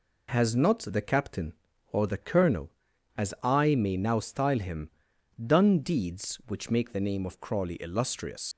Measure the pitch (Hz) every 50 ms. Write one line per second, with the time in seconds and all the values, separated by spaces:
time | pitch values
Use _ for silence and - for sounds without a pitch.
0 | _ _ _ _ _ - 123 120 120 113 113 123 143 190 233 - - - 92 104
1 | - - 135 139 - - - - 82 78 - _ _ _ _ _ _ _ - 104
2 | 107 92 101 - _ - - 175 185 165 110 78 69 - _ _ _ _ _ _
3 | _ _ _ - 104 101 - _ - 123 135 143 147 151 147 127 104 98 95 95
4 | 98 113 117 113 - - - - 135 139 139 113 95 90 82 78 76 - _ _
5 | _ _ _ _ _ _ _ - 113 117 147 175 196 208 196 160 123 - 175 127
6 | 92 87 87 98 - - - - - - 104 - - - 117 117 117 - - 98
7 | 98 101 98 98 95 92 - _ - - 117 101 92 87 87 - - 85 87 107
8 | 127 - - - - 71 - - - - -